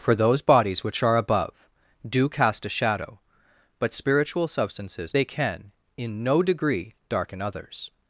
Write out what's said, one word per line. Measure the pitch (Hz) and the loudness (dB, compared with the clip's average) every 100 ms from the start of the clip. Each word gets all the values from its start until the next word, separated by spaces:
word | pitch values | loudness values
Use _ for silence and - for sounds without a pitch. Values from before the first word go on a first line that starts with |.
For | - | 2
those | 107 110 135 | 4 4 4
bodies | - 131 104 92 | 6 6 4 -4
which | 110 - | -4 0
are | 117 | 2
above | 117 113 104 - _ _ _ _ _ | 2 2 0 0 _ _ _ _ _
do | 113 123 139 | -4 0 0
cast | - 117 107 | 2 0 0
a | 104 | -6
shadow, | - 117 101 - 113 _ _ _ _ _ _ | -2 -2 -2 -6 -14 _ _ _ _ _ _
but | 117 | -2
spiritual | - - 139 151 175 165 | 0 2 0 0 -2 -2
substances | - 104 - 98 - 85 | -2 -4 -4 -10 -8 -2
they | 139 | 0
can | 135 - 127 87 104 _ _ - | 0 -2 -4 -4 -14 _ _ -10
in | 117 107 | -8 -4
no | 120 151 | 2 2
degree | 185 175 151 101 104 _ _ | 2 0 0 -2 -4 _ _
darken | 101 87 92 | -4 -4 -6
others. | 104 95 - - - _ | -6 -8 -14 -16 -16 _